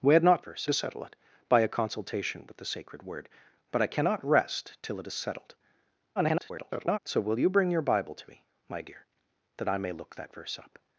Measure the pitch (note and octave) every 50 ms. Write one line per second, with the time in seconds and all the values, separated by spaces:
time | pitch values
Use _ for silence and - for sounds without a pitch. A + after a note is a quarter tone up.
0 | - C3+ D3+ E3 D#3+ F3+ F3+ E3+ - - E2 - - D3 C#3 - - - - -
1 | - - - _ _ _ _ _ _ _ B2 A#2 A2+ G#2+ - - A2+ G#2+ - A2+
2 | G2 - - G2+ F#2+ - - F2 - - - - F#2+ - - - D2+ - - -
3 | F#2 F#2 E2+ D2 C#2+ - - - - _ _ _ _ _ - A2+ A2 G2+ - D3
4 | D3 E3+ - - - C#3 D3+ C3 - - - - - - - _ - - A2 F#2+
5 | F2+ - - - - - - - _ - - _ _ _ _ _ _ _ _ _
6 | _ _ _ G#3 D#3+ D#3 D#3 - - - F2 - - _ - - - - G3+ G#3
7 | _ - - B2 G2+ G#2 A2 A2+ C#3+ F#3 F#3 G3+ F#3+ F3+ F3 E3 C#3+ B2+ A2+ G2+
8 | F#2 D#2 D#2 - - - - _ _ _ _ _ _ _ - E2+ D#2+ - - -
9 | - _ _ _ _ _ _ _ _ _ _ - G#2+ G2 G2 G2 G2 F#2 F2 D#2+
10 | D#2+ _ - - - - - E2+ D#2+ - - - - - _ - _ _ _